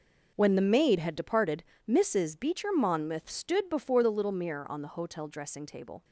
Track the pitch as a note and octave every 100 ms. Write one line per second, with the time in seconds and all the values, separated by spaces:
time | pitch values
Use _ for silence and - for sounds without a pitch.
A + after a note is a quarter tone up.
0 | _ _ _ - G3+ F#3+ F#3+ A#3 D#4 F3+
1 | E3 D#3 D#3+ A3+ F#3 D3+ _ _ - C4
2 | G4+ G3+ D#3+ D#3 C#4+ F#4 G#4 F4+ G3+ D#3+
3 | D#3 D#3+ - - - F4+ F#4+ D4+ - B3
4 | A#3 G#3+ G3+ F#3+ E3+ C#3+ - D3 D3 -
5 | E3+ - D3+ D3+ C#3+ C#3+ D3 - C#3 F#3
6 | _